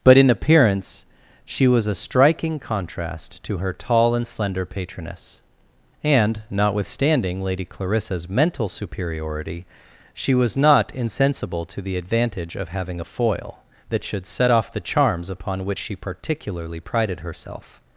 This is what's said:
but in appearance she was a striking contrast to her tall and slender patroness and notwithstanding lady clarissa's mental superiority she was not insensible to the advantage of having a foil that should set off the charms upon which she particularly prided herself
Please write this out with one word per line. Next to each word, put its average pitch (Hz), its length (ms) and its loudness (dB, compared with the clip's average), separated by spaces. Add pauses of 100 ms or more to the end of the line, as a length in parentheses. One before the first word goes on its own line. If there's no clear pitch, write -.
but 131 140 10
in 135 120 8
appearance 113 760 4 (400)
she - 220 2
was 120 180 4
a 104 100 0
striking 156 640 2
contrast 85 840 -6
to 101 140 -4
her 92 160 -2
tall 117 420 2
and 120 100 -2
slender 95 400 -2
patroness - 760 -10 (600)
and 113 460 2
notwithstanding 101 920 0
lady 95 220 -2
clarissa's 92 600 -4
mental 120 400 0
superiority 82 1000 -6 (480)
she - 180 -2
was 123 240 2
not 139 380 4
insensible 113 720 -2
to - 160 -10
the 92 140 -4
advantage 90 580 -2
of 98 140 -6
having 90 300 -6
a 85 60 -6
foil - 580 -4 (260)
that 110 140 -2
should 95 220 -6
set 123 260 0
off 117 220 2
the 107 80 -6
charms 95 500 0
upon 95 360 -4
which 98 140 -2
she - 180 -6
particularly 87 840 -6
prided 98 420 -2
herself - 580 -12 (160)